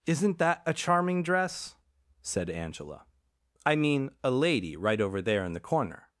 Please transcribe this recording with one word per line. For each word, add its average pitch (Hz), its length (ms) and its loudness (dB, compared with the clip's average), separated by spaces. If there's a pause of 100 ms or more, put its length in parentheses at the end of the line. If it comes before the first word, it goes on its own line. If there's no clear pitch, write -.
Isn't 170 340 2
that 165 260 2
a 160 80 0
charming 180 500 2
dress?" 180 520 -2 (460)
said 87 280 -4
Angela." 78 560 -10 (600)
I 151 100 4
mean 147 340 0 (140)
a 135 80 2
lady 127 440 0
right 107 240 0
over 98 220 0
there 98 240 0
in 87 80 -4
the 85 60 -6
corner." 113 500 -4 (120)